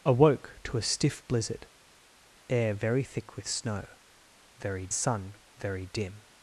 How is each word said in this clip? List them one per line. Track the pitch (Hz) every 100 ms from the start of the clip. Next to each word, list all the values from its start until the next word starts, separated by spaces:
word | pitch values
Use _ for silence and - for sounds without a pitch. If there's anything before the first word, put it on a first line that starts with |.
Awoke | 156 123 151 127 - -
to | - 117
a |
stiff | - - 147 - -
blizzard; | 120 104 - - - - - - - - - -
air | 123 113
very | 101 110 127
thick | 131 - -
with | - -
snow | - 117 101 - - - - - - - -
very | 101 95 92
sun | - 135 110 95 101 - -
very | 101 95 92
dim. | - 95 104 - -